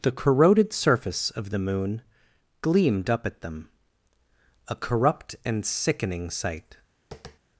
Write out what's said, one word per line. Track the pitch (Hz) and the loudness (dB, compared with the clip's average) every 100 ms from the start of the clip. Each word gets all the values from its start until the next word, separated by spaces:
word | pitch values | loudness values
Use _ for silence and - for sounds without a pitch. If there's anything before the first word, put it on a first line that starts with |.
The | 131 | -2
corroded | 123 139 135 165 208 214 | 0 2 6 6 6 4
surface | - 156 120 95 - - | 2 2 2 0 -6 -6
of | - 98 | -6 -6
the | 101 | -4
moon | 95 98 98 110 _ _ _ _ _ _ | -2 -2 -2 -6 _ _ _ _ _ _
gleamed | 160 185 170 98 92 | 0 2 2 0 -2
up | 117 101 | -2 -4
at | - | -10
them, | 87 78 - _ _ _ _ _ _ _ _ _ - | -14 -12 -16 _ _ _ _ _ _ _ _ _ -12
a | |
corrupt | - - 117 135 - - - | -10 -4 2 2 0 -12 -10
and | - 110 | -4 -4
sickening | - - - 147 101 87 87 | -4 -4 -4 -2 -4 -4 -8
sight. | - 92 80 _ - _ _ _ - - _ _ | -6 -6 -8 _ -20 _ _ _ -20 -20 _ _